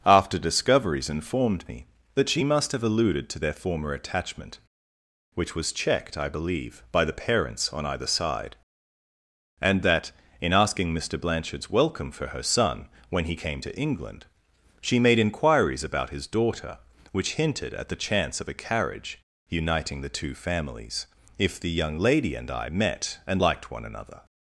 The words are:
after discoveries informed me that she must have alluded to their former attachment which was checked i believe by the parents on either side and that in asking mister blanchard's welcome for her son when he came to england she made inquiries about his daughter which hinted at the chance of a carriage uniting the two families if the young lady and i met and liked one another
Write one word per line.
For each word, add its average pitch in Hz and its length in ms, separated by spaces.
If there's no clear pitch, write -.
after 98 340
discoveries 82 720
informed 101 560
me 60 180
that 135 120
she 139 160
must 147 280
have 117 120
alluded 107 460
to - 100
their 76 140
former 78 400
attachment - 640
which 85 180
was 80 180
checked - 460
i 73 100
believe 76 640
by 85 140
the 78 80
parents 80 580
on 76 140
either 67 220
side 71 480
and 95 220
that 85 280
in 87 120
asking 95 380
mister 80 280
blanchard's 82 500
welcome 104 400
for 71 180
her 65 140
son 76 460
when 87 160
he 80 100
came 73 260
to - 160
england 87 500
she 123 220
made 120 180
inquiries 107 640
about 69 280
his 71 160
daughter - 500
which - 240
hinted - 380
at - 160
the 87 80
chance 87 420
of - 80
a 71 60
carriage - 680
uniting 80 500
the 69 160
two 69 180
families 65 720
if 95 220
the 87 120
young 80 280
lady 113 360
and 60 140
i 60 200
met 90 580
and 95 160
liked 85 320
one 58 140
another 55 380